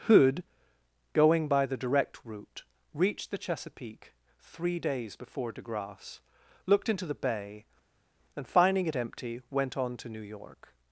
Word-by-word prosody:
Hood, 165 Hz, -, +8 dB, 0.7 s
going 155 Hz, +1 st, +6 dB
by 140 Hz, -1 st, +3 dB
the 135 Hz, 0 st, -3 dB
direct 135 Hz, +2 st, +1 dB
route, 105 Hz, -2 st, -11 dB, 0.3 s
reached -, -, 0 dB
the -, -, -3 dB
Chesapeake -, -, -8 dB, 0.3 s
three 175 Hz, +1 st, -4 dB
days 120 Hz, -9 st, -3 dB
before 125 Hz, -1 st, -6 dB
De -, -, -13 dB
Grasse, 105 Hz, -4 st, -8 dB, 0.4 s
looked 200 Hz, +3 st, +4 dB
into 195 Hz, -4 st, 0 dB
the 145 Hz, -, -4 dB
bay, 105 Hz, -1 st, -4 dB, 0.7 s
and -, -, -8 dB
finding 185 Hz, +1 st, +5 dB
it 160 Hz, -2 st, -2 dB
empty 120 Hz, 0 st, -5 dB
went 135 Hz, -2 st, -1 dB
on 125 Hz, -2 st, -2 dB
to 120 Hz, -, -10 dB
New 110 Hz, -1 st, -9 dB
York. 105 Hz, -, -14 dB
130 Hz, 150 wpm, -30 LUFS, 115-160 Hz, 0.7 s, Hood